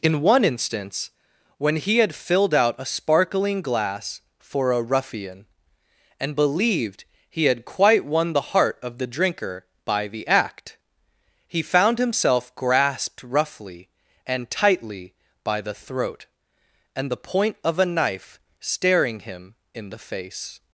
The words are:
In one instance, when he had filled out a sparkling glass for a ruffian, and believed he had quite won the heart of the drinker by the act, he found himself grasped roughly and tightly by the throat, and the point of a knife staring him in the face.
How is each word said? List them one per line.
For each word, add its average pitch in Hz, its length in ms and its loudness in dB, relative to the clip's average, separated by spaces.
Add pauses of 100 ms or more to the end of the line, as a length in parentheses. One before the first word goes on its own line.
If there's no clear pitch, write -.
In 160 200 2
one 226 220 4
instance, 113 680 -4 (480)
when 151 160 0
he 208 240 0
had 202 160 2
filled 180 400 2
out 120 240 4
a 131 80 -8
sparkling 190 720 0
glass 107 600 -4 (180)
for 131 320 -2
a 123 100 0
ruffian, 107 640 -4 (760)
and 139 160 -6
believed 147 720 0 (240)
he 160 160 -2
had 120 200 2
quite 202 380 4
won 160 300 0
the 143 160 0
heart 147 320 2
of 123 160 -8
the 127 100 -4
drinker 120 580 -4 (200)
by 104 220 0
the 101 200 -10
act, 160 500 0 (720)
he 170 140 -4
found 208 380 4
himself 165 560 0
grasped 131 680 0
roughly 120 680 -4 (360)
and 123 260 -6
tightly 107 640 0 (300)
by 107 180 0
the 104 120 -6
throat, 127 520 -6 (680)
and 135 140 -4
the 123 80 -4
point 202 460 -2
of 165 160 0
a 185 60 4
knife 147 540 -2 (200)
staring 156 600 0
him 92 360 -12 (180)
in 104 160 -8
the 110 100 -12
face. - 600 -10 (160)